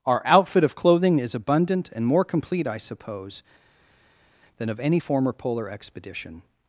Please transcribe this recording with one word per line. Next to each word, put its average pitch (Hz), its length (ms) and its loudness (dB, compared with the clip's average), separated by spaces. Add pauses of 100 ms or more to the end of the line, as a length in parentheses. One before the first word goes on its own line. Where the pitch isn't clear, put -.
Our 123 200 2
outfit 175 380 6
of 143 120 0
clothing 175 440 4
is 120 160 -4
abundant 165 580 0
and 113 140 -2
more 165 180 2
complete, 170 400 -4
I 110 120 -6
suppose, 101 680 -14 (1120)
than 113 120 -6
of 110 100 -6
any 151 200 0
former 135 360 0
Polar 117 380 -6
expedition. 90 720 -16 (260)